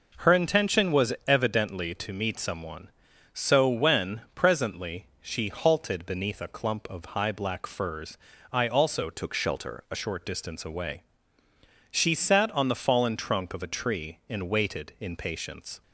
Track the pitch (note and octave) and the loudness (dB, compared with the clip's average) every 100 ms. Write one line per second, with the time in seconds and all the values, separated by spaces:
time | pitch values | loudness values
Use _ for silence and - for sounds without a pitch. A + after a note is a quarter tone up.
0 | _ - E3 F3+ F3 G3+ G3+ - F#3+ D3 | _ 2 4 6 4 2 4 2 4 4
1 | A#2 - - C#3 B2 A2 G#2+ F#2+ E2+ E2+ | 4 0 2 4 4 2 0 -2 -6 -6
2 | - F#2+ A2 - - E2+ D#2+ D#2+ - _ | -6 -4 -4 -4 -6 -6 -8 -10 -14 _
3 | _ _ _ - - C#3 C3+ A#2 D3+ C3 | _ _ _ -8 4 6 6 4 4 2
4 | F#2 G#2+ - - F#3 E3 A#2 F2 F2+ E2+ | 0 -6 -12 2 4 4 0 -4 -8 -8
5 | - _ - - G#2 - E3 D#3+ - F2+ | -12 _ -8 -4 -4 2 2 2 0 -6
6 | - F2+ G2+ - F2 - A2 G#2+ - F#2 | -4 -4 -4 -6 -10 -4 -4 -2 -6 -12
7 | - G#2 G#2+ G2+ G2 F2+ - - F#2 D#2 | -6 -2 -2 -2 -4 -4 -10 -6 -4 -4
8 | D#2 - - - - B2+ A#2+ B2+ D#3 - | -10 -16 -20 -20 -4 -2 2 2 2 0
9 | E2 - E2+ - - C#2 B1+ A1+ _ - | -4 -6 -6 -2 -2 -2 -6 -10 _ -6
10 | - F2+ - F#2+ - D#2+ - E2 E2 D2 | -4 -6 -6 -6 -8 -10 -8 -6 -6 -8
11 | _ _ _ _ _ _ _ _ _ - | _ _ _ _ _ _ _ _ _ 0
12 | E3 D#3+ - G3 A3 D3 C3+ A#2 - B2 | 2 2 4 4 4 2 0 2 4 4
13 | A#2+ A2 - G2+ F2+ F2+ F2+ - B2 F#2+ | 4 -2 -2 -2 -2 -8 -6 -4 -4 -4
14 | D#2 - - A2 F2 G#2+ G#2 - D2+ _ | -6 -12 -8 -6 0 2 0 -4 -12 _
15 | G2 E2+ F2 D#2+ - D2 - - _ | -8 -6 -6 -6 -8 -12 -14 -18 _